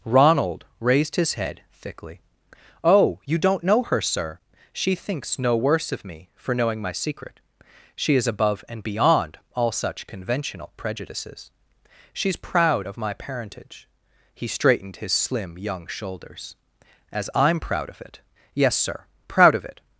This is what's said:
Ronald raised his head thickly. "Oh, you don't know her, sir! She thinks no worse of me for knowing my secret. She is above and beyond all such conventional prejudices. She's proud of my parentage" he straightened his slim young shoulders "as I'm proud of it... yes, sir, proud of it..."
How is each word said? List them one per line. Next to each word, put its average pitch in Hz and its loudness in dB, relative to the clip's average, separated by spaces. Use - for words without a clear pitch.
Ronald 127 4
raised 131 2
his 170 0
head 80 -6
thickly. - -12
"Oh, 165 6
you 156 0
don't 190 2
know 220 4
her, 117 0
sir! 80 -4
She 190 0
thinks - -6
no 123 2
worse 143 2
of 113 -8
me 87 -14
for - -4
knowing 117 0
my 95 -4
secret. - -8
She 147 2
is 117 2
above 107 0
and 113 -8
beyond 110 2
all 120 2
such - -4
conventional 95 -6
prejudices. - -8
She's 185 -2
proud 147 0
of 101 -8
my 107 -4
parentage" - -12
he - -6
straightened 113 2
his - -4
slim 92 -4
young 92 -6
shoulders - -10
"as 104 -4
I'm 156 2
proud 85 -4
of - -16
it... - -16
yes, 135 2
sir, - -4
proud 170 6
of 92 -4
it..." - -16